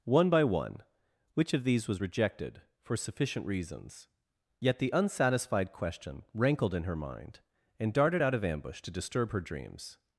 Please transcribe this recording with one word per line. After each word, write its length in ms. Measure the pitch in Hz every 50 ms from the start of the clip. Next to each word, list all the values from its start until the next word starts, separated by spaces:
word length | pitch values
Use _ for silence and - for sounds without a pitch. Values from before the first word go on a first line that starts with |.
| _
One 260 | 120 123 156 175 185
by 140 | 170 160 151
one, 380 | 123 92 80 62 53 50 - - _ _ _ _ _ _ _ _ _ _
which 200 | 156 160 - -
of 100 | 143 123
these 240 | 131 123 117 107
was 140 | - 104 92
rejected 640 | 101 90 - - 110 98 - - 78 60 57 - _ _ _ _
for 140 | _ - 120
sufficient 500 | 110 - - - - 143 127 - 117 78
reasons. 640 | 98 98 92 85 78 73 55 50 - - - - _ _ _ _ _ _ _ _ _ _ _
Yet 180 | 123 127 123 -
the 120 | 131 -
unsatisfied 800 | - 175 202 202 - - 131 127 127 127 - - 117 101 95 92
question 520 | - - - 82 - - - 76 69 69 - _ -
rankled 400 | 107 117 139 147 - 123 98 87
in 100 | 87 80
her 120 | 90 87
mind, 440 | 80 73 67 62 53 - - - - _ _ _ _ _ _ _ _
and 140 | 113 110
darted 300 | 107 139 143 165 175 175
out 140 | 147 131 131
of 100 | 113 101
ambush 360 | 87 80 76 71 65 - -
to 80 | - -
disturb 400 | 85 90 - - - 127 117 110
her 100 | 110 101
dreams. 580 | 82 - 82 69 62 50 50 - - - - _ _ _ _